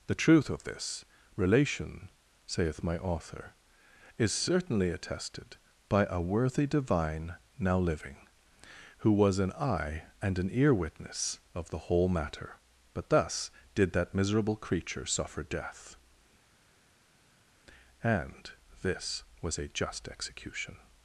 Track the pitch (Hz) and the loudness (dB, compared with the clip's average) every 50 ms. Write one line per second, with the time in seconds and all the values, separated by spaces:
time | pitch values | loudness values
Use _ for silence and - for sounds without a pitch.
0 | _ - 76 - - - 165 156 - - 78 - - - 52 - - - - - | _ -4 -2 2 6 8 8 8 6 2 -6 -6 -6 -10 -10 -8 -8 -10 -10 -12
1 | - _ _ _ _ _ - - 90 92 104 135 147 - - - 113 - - 80 | -14 _ _ _ _ _ -4 0 4 6 6 6 4 2 -2 -6 -8 -10 -10 -14
2 | - - _ _ _ _ _ _ _ - - - 90 80 76 - - 85 85 85 | -18 -20 _ _ _ _ _ _ _ -8 -2 0 0 0 -2 -2 -2 -2 -2 -2
3 | - 92 85 78 - - - 65 - - _ _ _ _ _ _ _ _ - - | -2 -2 -4 -4 -4 -10 -16 -14 -16 -16 _ _ _ _ _ _ _ _ -20 -20
4 | - - - - 117 101 - - - - 170 185 175 - 117 104 92 90 82 - | -20 -20 -2 0 0 0 2 -2 0 2 2 0 0 0 0 2 2 2 0 -4
5 | - - 76 76 - - - - - - - - _ _ _ _ _ _ 107 101 | -6 -8 -8 -8 -8 -12 -12 -14 -16 -16 -20 -20 _ _ _ _ _ _ 4 4
6 | 101 - - 87 85 87 98 110 127 131 - - 143 139 - 151 135 - 98 85 | 4 2 0 -2 0 2 2 2 2 2 2 0 0 2 0 0 2 2 2 2
7 | 80 78 78 80 80 85 85 - _ _ _ - 95 92 92 92 90 85 78 73 | 2 0 -2 -6 -8 -8 -10 -14 _ _ _ -2 2 2 4 4 4 2 0 -2
8 | - 69 - - - _ _ _ _ _ _ _ - - - - - - - _ | -6 -14 -16 -18 -20 _ _ _ _ _ _ _ -20 -20 -20 -20 -20 -20 -20 _
9 | - 113 104 101 104 98 92 98 95 92 - - 147 139 104 80 76 76 78 80 | 2 4 6 6 6 6 6 2 0 0 0 -2 -2 0 0 0 -2 -4 -6 -8
10 | - - - _ - 98 92 90 90 95 - 120 139 151 131 95 82 73 - - | -10 -14 -10 _ -2 -2 0 0 -2 -2 2 4 6 6 6 4 2 -4 -6 -12
11 | - - - - - - - - _ _ _ 90 82 - - 80 - - 90 87 | -16 -12 -8 -6 -6 -6 -8 -10 _ _ _ -10 -8 -6 -10 -10 -2 2 4 4
12 | 90 92 92 82 76 80 - - - - - - _ _ _ _ _ _ _ 98 | 4 4 2 0 -2 -4 -8 -12 -14 -16 -16 -20 _ _ _ _ _ _ _ -10
13 | - _ 156 147 90 - - - - - - - - - _ 110 98 90 - 92 | -2 _ 2 2 2 0 -6 -8 -8 -10 -14 -20 -20 -6 _ 2 2 4 4 0
14 | 87 - - 98 98 98 104 113 104 107 107 - - - 98 85 - - - - | 0 0 0 0 0 2 2 2 2 0 -2 -4 -2 -2 -2 -2 -2 -6 -10 -8
15 | 64 - - - 76 - - 80 73 - - 78 - - - - - - - - | -6 -6 -4 -4 -4 -6 -6 -10 -8 -6 -8 -8 -8 -8 -14 -16 -20 -20 -20 -20
16 | _ _ _ _ _ _ _ _ _ _ _ _ _ _ _ _ _ _ _ _ | _ _ _ _ _ _ _ _ _ _ _ _ _ _ _ _ _ _ _ _
17 | _ _ _ _ _ _ _ _ _ _ _ _ _ - - - - _ _ _ | _ _ _ _ _ _ _ _ _ _ _ _ _ -20 -20 -20 -20 _ _ _
18 | - 113 113 87 67 - - - - - - _ _ - - - - 95 90 - | 0 0 0 0 -2 -6 -12 -16 -18 -18 -18 _ _ -20 -18 -6 -4 -4 -4 -4
19 | - - - - - _ - - - 85 - - 73 71 - - 92 76 - - | -6 -8 -8 -8 -10 _ -16 -8 -6 -6 -6 -6 -8 -6 -4 -6 -6 -4 -6 -10
20 | - - - - - - - - - - - - - - - - - _ _ _ | -12 -12 -12 -10 -12 -12 -12 -14 -16 -12 -10 -10 -10 -10 -12 -20 -20 _ _ _